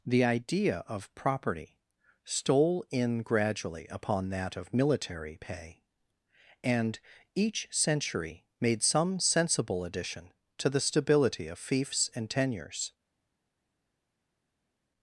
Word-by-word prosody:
The 125 0 +4
idea 120 - +1
of 105 -2 -9
property 110 - -3 0.5
stole 165 +6 +3
in 120 -3 0
gradually 105 -7 -1
upon 95 0 -3
that 95 -1 -5
of 95 0 -11
military 90 - 0
pay; 85 -2 -13 0.8
and 115 -3 0 0.4
each 210 +3 0
century 105 - 0 0.2
made 115 -2 +1
some 175 +5 +4
sensible 160 - +3
addition 90 0 -7 0.3
to 145 - +2
the 140 0 0
stability 150 - +3
of 85 - -11
fiefs 135 0 0
and 110 -3 -6
tenures. 130 -4 -2
120 Hz, 105 wpm, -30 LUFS, 95-140 Hz, 0.8 s, The